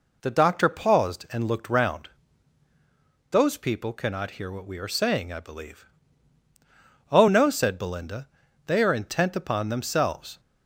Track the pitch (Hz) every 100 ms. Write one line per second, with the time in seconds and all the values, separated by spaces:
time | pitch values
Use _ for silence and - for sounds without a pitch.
0 | _ _ 131 120 160 180 165 - 220 196
1 | 92 87 - 117 113 113 - 120 113 73
2 | - _ _ _ _ _ _ _ _ _
3 | _ _ _ 196 285 - 135 107 113 113
4 | 113 95 98 - 92 95 98 90 98 -
5 | 226 165 87 82 82 78 76 - - _
6 | _ _ _ _ _ _ _ _ _ _
7 | _ 147 214 196 285 - 113 92 92 87
8 | 85 107 139 _ _ _ - 185 220 127
9 | 104 - 180 185 - 107 107 120 - 160
10 | 117 78 - - _ _